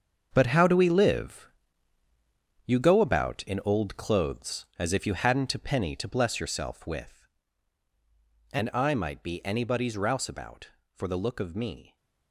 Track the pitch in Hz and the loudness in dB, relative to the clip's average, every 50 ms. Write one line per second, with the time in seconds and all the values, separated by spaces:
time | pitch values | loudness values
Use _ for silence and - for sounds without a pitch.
0 | _ _ _ _ _ _ - 131 135 120 131 165 175 180 180 180 185 175 170 190 | _ _ _ _ _ _ 2 2 4 4 4 4 6 6 6 4 4 4 6 6
1 | 208 143 69 - - - - - - _ _ _ _ _ _ _ _ _ _ _ | 4 4 4 0 -4 -10 -16 -20 -20 _ _ _ _ _ _ _ _ _ _ _
2 | _ _ _ _ _ _ _ _ _ _ _ _ _ - 123 123 127 165 185 220 | _ _ _ _ _ _ _ _ _ _ _ _ _ 0 0 4 6 6 6 6
3 | 208 131 - 76 64 64 - - - - 95 98 - 101 101 107 110 98 - - | 4 4 2 0 0 -2 -6 -10 -8 -6 -6 -4 0 0 0 0 0 -4 -6 -12
4 | - - 110 98 82 71 64 - - - - - - _ _ - 87 80 92 95 | -2 2 2 2 2 0 -2 -8 -10 -12 -12 -12 -14 _ _ -6 -2 -2 -2 0
5 | - 107 98 - - 123 127 139 135 - - 120 - - 147 131 98 78 - - | 0 -2 -2 2 2 2 2 2 -2 -2 -6 -8 -4 -2 -2 0 0 -2 -4 -8
6 | - 110 - 123 123 110 - - 82 - - - 76 62 60 - - - 80 69 | -10 -4 0 0 0 0 0 -6 -6 -6 -6 -6 -6 -8 -8 -10 -8 -8 -8 -8
7 | 62 - - _ _ _ _ _ _ _ _ _ _ _ _ _ _ _ _ _ | -8 -12 -20 _ _ _ _ _ _ _ _ _ _ _ _ _ _ _ _ _
8 | _ _ _ _ _ _ _ _ _ _ - - 107 120 - 120 135 147 151 117 | _ _ _ _ _ _ _ _ _ _ -4 -4 -4 -2 -2 -2 0 0 0 0
9 | 85 73 71 - _ 85 85 87 - 98 101 120 120 110 123 117 123 120 107 101 | -2 -4 -6 -8 _ -8 -8 -6 -6 -4 -4 -2 -2 -2 -2 -2 -2 -4 -2 -2
10 | 98 110 135 127 - - 69 69 62 55 57 - - - _ _ _ _ _ _ | -2 -2 -2 -2 -4 -8 -10 -12 -12 -14 -16 -20 -20 -20 _ _ _ _ _ _
11 | 101 87 90 90 98 120 - - 104 85 82 104 120 110 71 62 - _ _ _ | -6 -4 -4 -2 -2 -4 -4 -4 -8 -6 -6 -6 -6 -6 -8 -12 -18 _ _ _
12 | _ _ _ _ _ _ | _ _ _ _ _ _